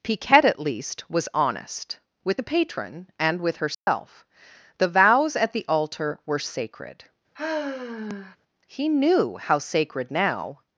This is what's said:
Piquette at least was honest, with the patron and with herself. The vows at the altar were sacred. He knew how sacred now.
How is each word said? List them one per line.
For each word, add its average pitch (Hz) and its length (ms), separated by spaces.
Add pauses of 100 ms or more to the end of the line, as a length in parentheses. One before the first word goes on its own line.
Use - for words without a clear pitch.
Piquette 269 420
at - 140
least 143 520
was 165 200
honest, - 680 (240)
with 190 160
the - 120
patron 180 600 (100)
and 160 220
with 170 180
herself. - 720 (500)
The 185 120
vows 220 480
at 220 180
the 226 140
altar 156 580
were 147 120
sacred. - 680 (1600)
He 285 220
knew 277 480
how 139 240
sacred 139 500
now. 139 500 (180)